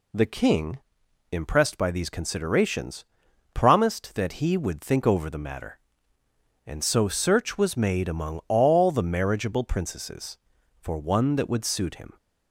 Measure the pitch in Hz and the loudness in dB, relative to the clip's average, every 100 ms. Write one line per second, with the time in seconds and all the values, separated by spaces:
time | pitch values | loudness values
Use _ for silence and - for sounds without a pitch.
0 | _ 104 113 - 254 113 78 131 _ _ | _ 0 0 4 2 4 0 -8 _ _
1 | _ _ _ 85 80 147 147 - 92 90 | _ _ _ -4 2 2 2 0 -2 0
2 | 82 - 82 90 80 127 208 - 60 - | -4 -6 -6 -6 0 0 0 -2 -8 -14
3 | - _ _ _ _ - 120 160 220 - | -20 _ _ _ _ 4 6 8 4 -2
4 | - - 92 - 156 185 147 76 - 135 | -10 -4 -4 -2 -2 0 -2 -4 0 2
5 | 127 95 78 76 73 67 58 - _ _ | 4 2 0 -8 -8 -10 -12 -18 _ _
6 | _ _ _ _ _ _ - 76 - 117 | _ _ _ _ _ _ -12 -6 0 0
7 | 104 - - 214 - - 202 123 104 92 | 0 0 2 2 0 -2 -2 0 0 0
8 | 87 82 78 80 _ 113 135 165 180 135 | -2 -4 -6 -8 _ 4 4 6 4 2
9 | 85 87 95 107 113 123 123 101 82 - | 0 0 0 0 -2 -4 -2 -4 -4 -10
10 | - - - - _ _ _ _ - 80 | -14 -12 -14 -18 _ _ _ _ -8 -6
11 | 76 101 135 143 - 117 - - 85 - | 0 2 2 0 -2 -4 -4 -4 -4 -6
12 | - _ _ _ _ | -18 _ _ _ _